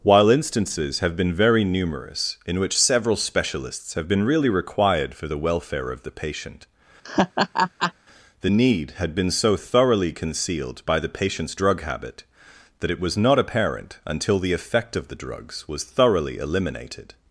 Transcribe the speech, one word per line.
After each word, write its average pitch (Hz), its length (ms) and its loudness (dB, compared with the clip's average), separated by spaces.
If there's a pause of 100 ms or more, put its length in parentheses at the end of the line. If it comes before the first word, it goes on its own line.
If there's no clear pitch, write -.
While 104 280 8
instances 87 680 0
have 87 160 0
been 90 160 0
very 110 320 4
numerous 90 760 -4 (100)
in 90 120 -2
which 95 200 0
several 117 360 2
specialists - 800 -4
have 80 140 -4
been 98 160 2
really 143 260 2
required 90 640 0
for - 140 -12
the 73 100 -4
welfare 76 540 -2
of 64 140 -12
the - 80 -10
patient, - 540 -10 (1800)
the 92 80 2
need 104 480 2
had 82 180 -4
been 92 160 0
so 101 280 2
thoroughly 113 540 2
concealed 76 760 -6
by 80 140 2
the 78 100 -4
patient's - 440 -4
drug 95 300 0
habit 64 400 -10 (560)
that 82 120 -4
it 85 100 -2
was 87 180 -2
not 127 220 4
apparent 82 680 -4
until 95 320 0
the 90 140 0
effect - 440 -2
of 73 120 -4
the - 80 -12
drugs - 520 -12
was 73 140 -8
thoroughly 87 560 2
eliminated. 73 760 -6 (160)